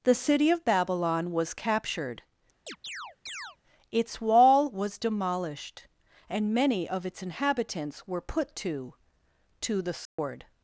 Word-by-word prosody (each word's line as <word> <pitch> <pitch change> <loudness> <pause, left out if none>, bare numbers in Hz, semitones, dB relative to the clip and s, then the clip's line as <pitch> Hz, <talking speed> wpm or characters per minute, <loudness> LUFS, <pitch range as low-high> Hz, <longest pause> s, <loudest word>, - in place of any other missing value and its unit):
The 250 0 +6
city 290 +5 +4
of 340 0 +2
Babylon 175 -2 +1
was 165 -1 -1
captured, 165 - -2 1.7
its 230 0 -1
wall 255 +6 +8
was 200 -1 -5
demolished, 180 -9 -3 0.4
and 210 +4 -1
many 245 -10 +2
of 185 0 -4
its 185 +1 -8
inhabitants 190 - -3
were 180 -2 -4
put 310 - -4
to 140 -10 -6 0.7
to 200 -4 0
the 175 -1 -4
sword. 60 - -8
195 Hz, 120 wpm, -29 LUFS, 175-235 Hz, 1.7 s, wall